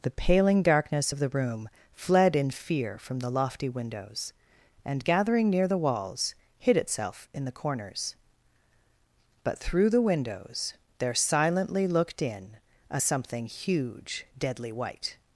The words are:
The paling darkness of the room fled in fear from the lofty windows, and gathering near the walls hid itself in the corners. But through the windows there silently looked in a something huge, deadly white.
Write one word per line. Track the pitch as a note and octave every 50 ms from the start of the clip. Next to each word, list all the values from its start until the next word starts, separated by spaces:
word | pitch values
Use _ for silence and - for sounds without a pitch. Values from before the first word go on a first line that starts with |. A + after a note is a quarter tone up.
| -
The | B2+
paling | _ - - - F3+ F#3+ F#3+ G3 G3 G3 F3
darkness | F3+ D#3 D3+ D3+ - D3+ D3 C#3 -
of | C#3 C#3
the | C#3+ C3
room | C#3 C#3 C3 B2 A2+ A2 A2 A2 _ _ _ _ _
fled | - - - F#3 F#3 F#3+ F#3 D3+
in | D3 C#3 C3+
fear | - - - - E3+ C#3+ B2 G#2 F#2+
from | A#2 - - B2+ B2+
the | B2 B2
lofty | B2 C3 C3+ C3 - - D3 C3
windows, | B2 B2+ A#2 A#2 A2+ G#2 G2 G#2 A2 - - - _ _ _ _ _ _ _ _ _ _ _
and | - C#3 C3+ -
gathering | - E3+ F#3+ G3+ A3+ A#3 A#3 A3 G#3+
near | F#3 F#3 F#3+
the | F3+ G3
walls | F3+ D#3 C#3+ B2 G#2+ G2 G2 - - - - - _ _ _ _
hid | _ - B3+ G3
itself | E3+ - - - - G#2+ F#2 - - - _ -
in | C#3+ C#3
the | B2+
corners. | - - - D3+ C#3 A#2 G#2 F#2+ - - - - - _ _ _ _ _ _ _ _ _ _ _ _ _ _ _ _ _ _ _ _ _ _ _ _ _ _
But | - - -
through | - - - F3 G3+ A3
the | A3 B3
windows | A#3 G#3+ F3+ D3+ B2+ A#2 G2+ F#2+ F#2 - A#2+ - - - - _ _ _ _ _
there | B2+ B2 A#2+
silently | - - - D#3+ D3 D3+ E3 F3 F#3 F#3+ - - G3 G3
looked | F#3 E3+ E3 E3+ E3 - -
in | D#3+ B2 G#2+ G2 F#2+ G#2+ A2 - _ _ _ _ _ _
a | - C#3+
something | - - D3+ C3+ A#2+ - - A#2+ A#2
huge, | G#2+ - - - - F#3 D#3 C3 A#2+ G#2 - - - - - - _ _ B2+
deadly | - C3+ B2 - A#2+ A#2
white. | A2 A#2+ B2 G2 - _ - - - _ _ _ _